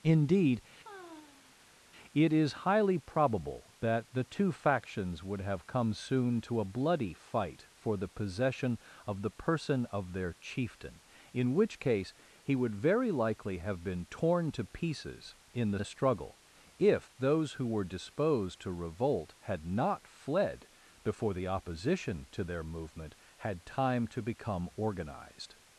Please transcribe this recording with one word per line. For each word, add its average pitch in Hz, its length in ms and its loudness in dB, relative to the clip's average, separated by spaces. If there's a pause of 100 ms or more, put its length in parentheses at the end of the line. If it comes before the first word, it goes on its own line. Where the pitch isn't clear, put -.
Indeed, 156 600 6 (1500)
it 156 180 6
is 156 320 4
highly 196 340 4
probable 101 840 0
that 113 320 2
the 127 100 0
two 190 300 0
factions 95 720 0
would 95 180 -4
have 95 260 -4
come 113 260 0
soon 123 480 0
to 113 200 -2
a 104 40 0
bloody 120 480 0
fight - 600 -6
for 107 240 -2
the 95 100 -4
possession 113 720 -2 (260)
of 101 160 -4
the 104 100 -2
person 143 560 -2
of 95 260 -6
their 92 260 -4
chieftain, - 640 -8 (300)
in 123 200 2
which 214 260 2
case 104 340 2 (300)
he 139 120 2
would 123 200 0
very 196 360 2
likely 110 460 -2
have 87 260 -4
been 90 220 -4
torn 165 480 0
to 117 100 -6
pieces - 720 -8 (180)
in 117 180 0
the 98 100 -2
the 101 100 -2
struggle, - 540 -2 (400)
if 175 380 4
those 147 360 2
who 127 140 -2
were 107 180 0
disposed 98 720 -2
to 95 120 -6
revolt 87 680 -2
had 85 240 -4
not 135 420 -2
fled 139 600 -2 (380)
before 107 280 0
the 90 140 -2
opposition 92 840 -4
to 107 120 -6
their 85 200 -4
movement 80 520 -10 (220)
had 98 280 -6
time 127 420 0
to - 140 -6
become 104 540 -4
organized. 87 800 -6 (240)